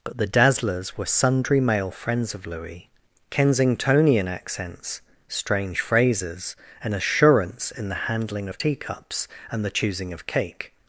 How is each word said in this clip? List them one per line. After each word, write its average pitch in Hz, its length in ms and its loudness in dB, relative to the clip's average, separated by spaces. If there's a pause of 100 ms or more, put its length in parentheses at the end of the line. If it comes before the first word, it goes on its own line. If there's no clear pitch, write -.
But - 140 -8
the 110 100 0
dazzlers 110 680 2
were 98 80 -4
sundry 131 540 2
male 107 320 0
friends 120 420 -4
of 92 140 -10
Louis, 82 420 -10 (400)
Kensingtonian 131 960 4
accents, - 760 -10 (260)
strange 98 520 -2
phrases, 101 760 0 (280)
and 107 120 -2
assurance 101 760 2
in 104 180 -8
the 95 60 -4
handling 104 540 -4
of 92 140 -10
teacups - 720 -6 (220)
and 107 140 -2
the 101 60 -2
choosing 92 420 -2
of - 140 -12
cake.... - 460 -4 (160)